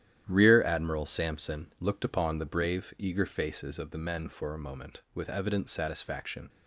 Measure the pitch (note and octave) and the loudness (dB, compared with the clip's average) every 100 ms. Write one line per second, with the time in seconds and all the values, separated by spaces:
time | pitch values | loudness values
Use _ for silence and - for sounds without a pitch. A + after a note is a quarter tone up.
0 | _ _ - F#2 G#2+ A#2 E2 E2 D#2+ D#2 | _ _ 0 8 10 10 6 0 0 -2
1 | D2+ - E2 D#2+ - D2+ E2+ - F#2 G2+ | -2 -2 -2 -2 -4 -4 -8 -4 -4 -2
2 | - - D#2+ D#2 D2+ E2+ E2+ F2+ - - | -2 0 0 0 -2 0 0 -2 -6 -6
3 | G2 F2+ F#2 - D#2 - C#2+ C#2+ D2+ D#2+ | -4 0 0 0 -4 -4 -6 -8 -8 -6
4 | E2 E2+ D#2+ - D2+ D#2 C#2+ C2+ C#2 - | -4 -4 -6 -6 -6 -6 -8 -10 -12 -18
5 | _ - D#2 G2+ G2 G2+ - - D#2+ D#2+ | _ -8 -4 -2 0 -2 -2 -2 -2 -4
6 | - C#2+ - - - _ | -6 -8 -8 -12 -14 _